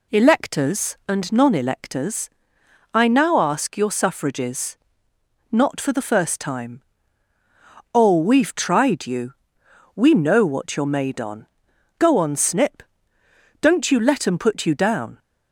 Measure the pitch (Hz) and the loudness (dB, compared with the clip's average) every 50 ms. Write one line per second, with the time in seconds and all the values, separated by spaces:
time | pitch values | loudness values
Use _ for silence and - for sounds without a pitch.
0 | _ _ - 208 226 285 330 - - - - 160 139 135 190 - - - - _ | _ _ 0 4 4 4 4 4 -2 -6 -4 -2 -2 -2 -2 -4 -6 -8 -10 _
1 | _ - 196 196 185 - 220 226 277 294 208 139 123 127 - _ - - - 135 | _ -4 -4 -4 -2 -2 2 2 2 4 2 0 -2 -4 -6 _ -12 -10 -6 -6
2 | 135 196 - - - - _ _ _ _ _ _ _ _ _ _ _ _ - 220 | -6 -4 -6 -8 -10 -12 _ _ _ _ _ _ _ _ _ _ _ _ 0 0
3 | 233 233 233 269 302 339 339 240 170 147 147 147 - - - 202 208 208 - - | 2 4 2 2 2 2 2 2 2 0 -2 -4 -6 -10 -4 -4 -4 -2 -2 -2
4 | - 190 - - - 143 131 - 127 123 127 - - - - _ _ _ _ _ | -2 -2 -2 -4 -6 -6 -4 -4 -6 -6 -6 -8 -10 -10 -12 _ _ _ _ _
5 | _ _ _ _ _ _ _ _ _ _ - 220 269 - - - - 285 247 277 | _ _ _ _ _ _ _ _ _ _ 0 0 0 0 -2 -6 -6 -4 -4 -4
6 | - - 240 196 170 - - - - 143 131 127 117 117 120 123 _ _ _ _ | -2 0 0 0 0 -2 -6 -8 -8 -8 -8 -8 -8 -12 -14 -18 _ _ _ _
7 | _ _ _ _ _ _ _ _ _ _ _ _ _ - - - _ _ - 240 | _ _ _ _ _ _ _ _ _ _ _ _ _ -20 -20 -20 _ _ 2 4
8 | 226 208 180 165 156 196 254 277 208 - - - - - 175 208 262 269 185 131 | 4 4 4 2 2 4 4 2 2 0 -4 -8 -4 0 2 2 2 2 0 -2
9 | - 120 127 123 120 127 _ _ _ _ _ _ _ _ _ _ _ _ _ 190 | -6 -8 -6 -6 -8 -10 _ _ _ _ _ _ _ _ _ _ _ _ _ 2
10 | 226 311 330 202 147 151 190 233 220 160 135 135 - - - 156 143 143 143 139 | 4 4 4 4 4 4 2 2 2 2 -2 -6 -8 -6 -6 -4 -4 -2 -2 -2
11 | 135 135 127 - 117 107 104 107 - _ _ _ _ _ _ _ _ _ _ _ | -4 -4 -6 -8 -10 -10 -10 -14 -18 _ _ _ _ _ _ _ _ _ _ _
12 | 330 339 294 208 165 147 147 - - - - 185 202 - _ - - _ _ _ | 2 2 4 2 2 0 -2 -2 -4 -2 0 0 0 0 _ -12 -20 _ _ _
13 | _ _ _ _ _ _ _ _ _ _ _ _ - 294 349 339 247 - 277 240 | _ _ _ _ _ _ _ _ _ _ _ _ 2 2 4 2 2 0 0 2
14 | 214 269 294 - - 208 180 160 - 226 - - - 170 151 - 185 214 226 156 | 2 0 0 0 -2 -2 -2 0 0 -2 -2 0 -2 -2 0 0 0 -2 0 -4
15 | 117 - 90 _ _ _ _ _ _ _ | -6 -10 -12 _ _ _ _ _ _ _